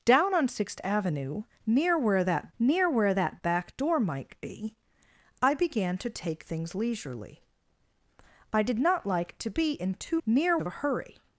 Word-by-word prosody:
Down 300 +11 +6
on 325 -7 +4
Sixth 210 -4 -5
Avenue, 180 -5 -2 0.2
near 300 +10 +4
where 205 - +3
that 180 -1 -2
near 320 +10 +4
where 215 - +3
that 185 -2 -1
back 175 +1 -1
door 315 +4 +2
might 145 - -3
be, 220 0 -9 0.7
I 260 +2 +6
began 220 - 0
to 240 - -4
take 165 -8 -6
things 165 +1 -6
leisurely. 185 - -5 1.1
I 215 0 +3
did 235 +1 -1
not 350 +6 +3
like 175 -3 -2
to 225 - -4
be 320 -2 +1
in 190 -8 -3
too 330 - -2
near 310 +10 +4
of - - -3
a - - -3
hurry. 285 +10 -3
220 Hz, 170 wpm, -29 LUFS, 180-290 Hz, 1.1 s, Down